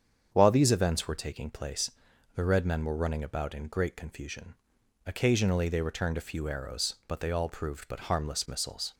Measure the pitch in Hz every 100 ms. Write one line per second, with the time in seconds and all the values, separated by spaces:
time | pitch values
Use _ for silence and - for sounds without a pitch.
0 | _ _ _ - 104 127 135 98 90 80
1 | - 78 78 - 78 - 71 73 - _
2 | _ _ _ - 90 95 87 80 78 78
3 | 82 78 71 80 73 73 78 92 87 -
4 | 78 - 71 - - - _ _ _ _
5 | - - 123 117 104 90 85 82 80 -
6 | 87 78 - 82 76 69 62 62 - -
7 | - 85 82 85 85 - 78 71 - -
8 | - 85 76 73 - 64 - - -